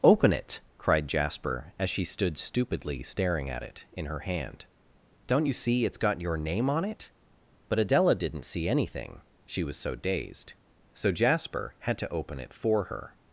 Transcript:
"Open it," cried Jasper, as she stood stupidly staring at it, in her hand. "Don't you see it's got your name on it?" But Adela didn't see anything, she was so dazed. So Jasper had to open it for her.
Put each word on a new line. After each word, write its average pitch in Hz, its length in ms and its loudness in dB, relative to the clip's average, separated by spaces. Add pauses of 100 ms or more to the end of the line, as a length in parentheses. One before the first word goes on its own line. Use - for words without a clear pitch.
"Open 185 300 8
it," - 280 -4 (160)
cried 78 300 2
Jasper, 73 680 -2
as 95 120 0
she - 140 -2
stood 87 340 0
stupidly 73 640 -2
staring 85 460 0
at 62 120 -6
it, - 320 -12
in 80 140 -6
her 73 120 -4
hand. 73 460 -6 (600)
"Don't 147 180 2
you 139 100 0
see 120 320 2
it's 101 120 -2
got 104 240 0
your 85 160 0
name 85 320 0
on 156 160 0
it?" - 260 -8 (560)
But 107 120 0
Adela 135 360 4
didn't 78 280 -4
see 82 260 -2
anything, 67 520 -2 (240)
she - 180 -4
was 71 140 -4
so - 180 -2
dazed. 62 580 -4 (400)
So - 180 0
Jasper 92 680 0
had - 200 -2
to - 100 -4
open 76 300 -4
it 62 140 -12
for 110 320 2
her. - 340 -12 (140)